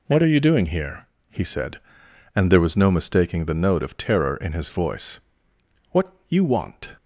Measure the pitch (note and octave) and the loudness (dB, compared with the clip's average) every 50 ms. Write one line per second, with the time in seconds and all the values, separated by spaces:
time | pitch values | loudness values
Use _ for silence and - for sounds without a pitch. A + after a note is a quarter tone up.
0 | _ - C#3+ D#3 E3 D#3+ D#3 C#3+ C#3+ D#3 E3 B2+ F#2 D#2 D#2+ E2 D2 C#2 - - | _ 0 2 2 4 4 4 4 4 4 4 2 0 0 -2 -6 -6 -6 -10 -16
1 | - _ _ _ _ _ _ - F2+ - - - B1+ - - - _ _ _ _ | -20 _ _ _ _ _ _ -6 -6 -4 -4 -8 -8 -8 -10 -18 _ _ _ _
2 | - _ _ - _ _ _ G#2 F#2+ F2+ F#2+ F2+ E2+ E2 - G#2 G2 G2 F#2 E2 | -20 _ _ -20 _ _ _ 0 2 6 6 6 4 4 2 2 2 4 2 0
3 | - - - F#2+ F2 - - E2 D#2+ D#2+ D#2 D#2+ F2+ G2 F#2 D#2 C2 C2 - - | -2 0 0 0 0 0 -2 -6 -4 -4 -2 -2 0 0 0 0 -2 -6 -10 -10
4 | - - A2+ F2+ D2 C2+ C#2 - - F2 D#2 E2 D2+ - - F2+ F2 D#2 G1+ - | -4 -2 0 0 0 -2 -4 -6 -8 -8 -6 -6 -8 -6 -4 -4 -4 -4 -4 -6
5 | - - - - _ _ _ _ _ _ _ _ _ _ _ _ _ _ - F3+ | -10 -10 -10 -14 _ _ _ _ _ _ _ _ _ _ _ _ _ _ -2 -2
6 | F#3+ - _ _ _ _ E3 F#3 F#3+ D3 B2 F#2+ A#1 G1+ - _ - - - _ | -2 -2 _ _ _ _ 0 0 2 2 0 -2 -2 -8 -14 _ -20 -20 -20 _
7 | _ | _